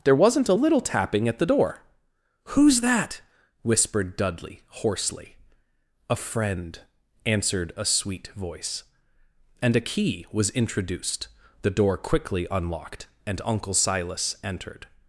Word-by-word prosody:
There 135 - +7
wasn't 235 - +5
a - - +7
little 295 - +5
tapping 110 - 0
at 115 - -2
the - - +2
door. 270 +2 +2 0.7
'Who's 280 -4 +6
that?' 245 -4 +1 0.4
whispered 105 -4 +2
Dudley, 95 -6 -5
hoarsely. - - -3 0.7
'A - - +1
friend,' 95 -7 -4 0.5
answered 100 -5 +1
a - - -6
sweet 95 -3 +1
voice. 90 -4 -7 0.8
And 120 -1 +3
a 120 - +4
key 115 - -2
was 105 -1 +1
introduced, 105 -7 -3 0.3
the 105 - +1
door 100 -2 +2
quickly 100 - -2
unlocked, 85 -5 -6 0.2
and - - -5
Uncle 105 -4 -3
Silas 90 -1 +2
entered. - - -9
105 Hz, 125 wpm, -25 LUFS, 95-140 Hz, 0.8 s, There